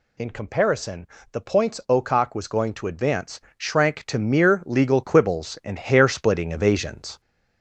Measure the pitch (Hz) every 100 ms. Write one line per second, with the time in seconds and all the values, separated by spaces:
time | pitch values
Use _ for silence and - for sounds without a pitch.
0 | _ - 117 - 104 - 208 151 - 90
1 | 87 - - 117 - 196 226 - - 127
2 | 127 123 120 110 - 110 113 104 98 82
3 | 131 110 - - _ _ - 156 151 151
4 | - 120 107 143 175 190 - 120 131 131
5 | - 160 101 85 80 - 101 95 - 131
6 | 135 - 110 87 82 82 104 101 82 -
7 | - - _ _ _ _